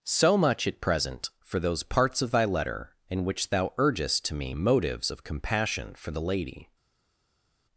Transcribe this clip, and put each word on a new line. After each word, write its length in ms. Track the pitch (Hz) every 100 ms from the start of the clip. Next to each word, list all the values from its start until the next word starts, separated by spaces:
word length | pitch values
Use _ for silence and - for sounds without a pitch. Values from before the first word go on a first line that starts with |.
So 340 | - - 160 202
much 300 | 151 117 101
at 140 | -
present 480 | - 80 67 64 - _
for 200 | _ 92
those 240 | 85 82
parts 380 | - - 127 -
of 100 | 120
thy 140 | 120
letter 500 | 110 85 71 53 57 _ _
in 160 | 92
which 240 | 92 95 -
thou 240 | 95 92 -
urgest 480 | 147 98 69 -
to 80 | -
me 220 | 76 65
motives 580 | 67 101 131 76 60 -
of 140 | -
compassion 720 | - 73 - 107 107 - - 90
for 160 | -
the 100 | 78
lady. 480 | 82 98 71 - 80 _ _ _ _ _ _ _ _ _ _